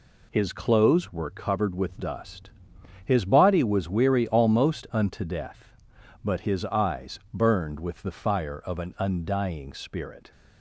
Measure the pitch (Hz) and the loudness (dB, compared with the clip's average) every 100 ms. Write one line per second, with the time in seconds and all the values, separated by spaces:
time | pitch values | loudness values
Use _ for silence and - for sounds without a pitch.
0 | _ _ - 110 95 - - 110 110 170 | _ _ -4 -2 -2 -4 2 6 6 4
1 | - 82 78 - - 95 104 90 92 - | 0 -8 -8 -6 -4 -2 -2 -2 -4 -4
2 | 85 67 - - - - - - - - | -8 -8 -12 -18 -20 -20 -20 -20 -20 -16
3 | - 127 98 135 190 190 117 101 85 101 | 0 0 4 6 6 4 2 0 0 2
4 | 135 131 117 113 113 113 151 156 - 113 | 4 2 2 4 4 4 2 0 -4 -2
5 | 101 - 82 82 65 - - - - - | -2 -2 -6 -4 -8 -14 -20 -20 -20 -20
6 | - - 104 90 107 95 95 107 98 67 | -20 -8 -4 -2 -2 -2 -2 0 0 -2
7 | - - - 92 113 104 78 73 87 - | -10 -18 -14 0 2 4 0 -4 -6 -6
8 | 95 - 110 98 78 71 - 87 87 - | -8 -4 -2 -2 -4 -8 -8 -6 -8 -4
9 | 98 90 82 98 98 80 69 - - 90 | -2 -2 -2 -2 -2 -6 -10 -14 -10 -8
10 | 73 - - _ _ _ | -8 -12 -20 _ _ _